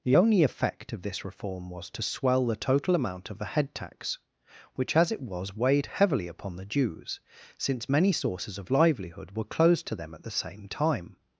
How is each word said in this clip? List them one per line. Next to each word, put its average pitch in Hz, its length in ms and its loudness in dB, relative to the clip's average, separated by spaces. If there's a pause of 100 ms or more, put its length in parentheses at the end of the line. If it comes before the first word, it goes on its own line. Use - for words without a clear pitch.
The 127 140 6
only 202 280 6
effect - 500 -2
of 92 80 -6
this 98 240 -6
reform 92 440 -6
was 87 200 -10
to - 120 -10
swell 127 440 0
the 113 100 0
total 143 400 2
amount 95 340 -4
of 101 80 -8
the 101 140 -6
head 143 220 0
tax, - 440 -10 (580)
which - 200 -2
as 170 160 4
it 214 100 -4
was 95 340 -6
weighed 135 320 2
heavily 139 400 2
upon 87 280 -8
the 95 100 -8
Jews, 104 540 -2 (380)
since 131 340 -4
many 165 220 4
sources 98 480 -2
of 95 120 -10
livelihood 107 640 0
were 110 140 -4
closed 165 420 4
to 107 80 -4
them 82 180 -10
at 78 100 -16
the - 80 -8
same 98 360 -8
time. 120 500 -4 (220)